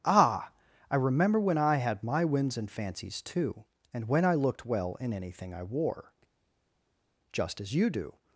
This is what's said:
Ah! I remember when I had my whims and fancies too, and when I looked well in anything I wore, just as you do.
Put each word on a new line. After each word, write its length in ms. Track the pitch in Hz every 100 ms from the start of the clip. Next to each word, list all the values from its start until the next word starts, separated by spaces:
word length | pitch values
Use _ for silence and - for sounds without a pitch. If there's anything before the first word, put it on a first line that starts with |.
Ah! 460 | - 202 135 98 - _ _ _ _
I 60 |
remember 440 | 139 131 135 196 220
when 200 | 196 156
I 160 | 151
had 280 | 147 120 104
my 220 | 110 147
whims 320 | 170 139 139 120
and 120 | 104
fancies 520 | - 101 92 98 -
too, 440 | - 180 135 110 - _ _
and 140 | 123 110
when 180 | 143
I 80 | 180
looked 320 | 165 135 120
well 300 | 117 110 90
in 180 | 90 123
anything 400 | 101 90 - 92
I 100 | 87
wore, 480 | 90 127 151 - - _ _ _ _ _ _ _ _ _ _ _ _
just 300 | - 85 -
as 120 | 101
you 140 | 143 226
do. 280 | 123 76 _ _